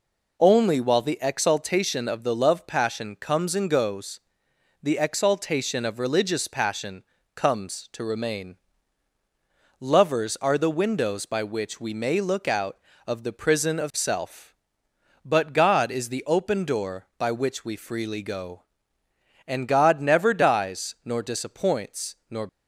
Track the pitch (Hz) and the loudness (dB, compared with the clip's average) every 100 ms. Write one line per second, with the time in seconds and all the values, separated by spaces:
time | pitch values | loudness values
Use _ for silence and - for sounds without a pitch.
0 | _ _ _ _ 175 226 220 143 120 120 | _ _ _ _ 6 8 6 2 4 2
1 | 123 - 135 - 170 151 - 185 196 139 | 2 -2 -4 0 0 0 0 -2 0 -4
2 | 120 113 120 117 135 175 - 151 120 - | -4 -4 -2 2 2 2 -2 -2 -2 -4
3 | 110 101 - 156 175 185 196 147 110 98 | -12 -12 -2 -2 0 -2 0 2 0 -4
4 | - - _ _ _ _ _ _ 143 151 | -12 -16 _ _ _ _ _ _ -4 0
5 | 151 - 202 202 - 147 - 127 117 113 | -2 2 0 0 -2 -4 -2 -4 -4 -2
6 | 127 160 196 165 - - 107 - 104 95 | 0 2 2 -2 -4 -2 -2 -2 -10 -12
7 | _ _ _ - 147 113 95 - - - | _ _ _ 0 2 2 -4 -12 -14 -10
8 | 113 110 117 104 92 90 _ _ _ _ | -6 -4 -4 -6 -10 -18 _ _ _ _
9 | _ _ _ _ _ _ _ _ 131 160 | _ _ _ _ _ _ _ _ 2 4
10 | 185 127 110 - 135 143 160 156 208 208 | 4 2 -4 -2 0 2 2 2 0 0
11 | 110 101 - 110 107 110 104 - 113 107 | -2 -2 -4 -4 -2 -4 -6 -6 -6 -4
12 | 117 180 190 196 143 107 98 - _ _ | 0 0 0 -2 0 0 -2 -8 _ _
13 | - 117 117 113 - 156 156 160 147 - | -8 -6 -6 -2 2 2 2 -2 -4 -4
14 | - 98 82 - - _ _ _ _ _ | -2 -2 -4 -12 -20 _ _ _ _ _
15 | _ _ 131 156 156 143 175 180 117 123 | _ _ 0 0 2 4 4 4 2 -2
16 | 120 127 - 175 185 202 160 117 95 92 | -4 -6 0 0 2 -2 0 -2 -2 -8
17 | _ _ 120 117 131 - 113 107 - 113 | _ _ -2 0 -2 -4 -8 -10 -6 -6
18 | 110 107 101 98 90 87 _ _ _ _ | -4 -6 -6 -8 -8 -14 _ _ _ _
19 | _ _ _ _ - 131 123 135 156 156 | _ _ _ _ -8 -6 2 4 6 4
20 | 143 160 214 190 165 113 95 92 - - | 4 4 4 4 4 4 -2 -6 -12 -12
21 | 117 117 113 117 127 - 196 135 98 - | -6 -4 -4 -8 -8 -2 -2 0 -4 -10
22 | - - _ 110 104 _ | -12 -12 _ -8 -8 _